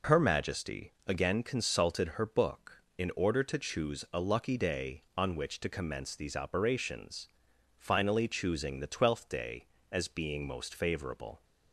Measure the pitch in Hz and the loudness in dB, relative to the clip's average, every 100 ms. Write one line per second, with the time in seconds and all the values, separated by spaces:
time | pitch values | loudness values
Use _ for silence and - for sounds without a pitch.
0 | - 160 131 76 71 69 - 50 - _ | 6 6 8 4 0 -6 -6 -8 -12 _
1 | - 90 92 107 - 127 - - 85 - | -4 2 4 2 0 -2 0 4 2 2
2 | 87 - 110 - 98 - - - _ - | -2 -2 0 2 2 -2 -18 -20 _ -6
3 | 90 - 95 127 131 147 - 98 76 71 | -4 2 2 2 0 -4 -4 -2 -2 -4
4 | - 87 92 110 - 123 90 69 67 67 | -4 -2 2 0 0 0 0 0 -4 -8
5 | _ - 95 80 67 - 101 - 82 69 | _ -2 0 0 -4 -6 -6 -4 -4 -4
6 | 69 - 73 69 69 90 110 131 - 58 | -6 -8 -6 -6 -2 0 2 0 -4 -8
7 | 50 - - _ _ _ _ _ - 95 | -10 -14 -14 _ _ _ _ _ 2 4
8 | 101 107 113 - 95 80 69 67 73 - | 4 2 0 0 0 0 -2 -6 -8 4
9 | 120 113 - 71 60 58 _ _ _ 90 | 4 4 -4 -6 -6 -10 _ _ _ -2
10 | 82 - 78 73 71 64 - - 87 80 | -2 -4 -4 -2 -4 -6 -10 -2 0 0
11 | 67 62 60 - _ _ _ | -4 -8 -10 -14 _ _ _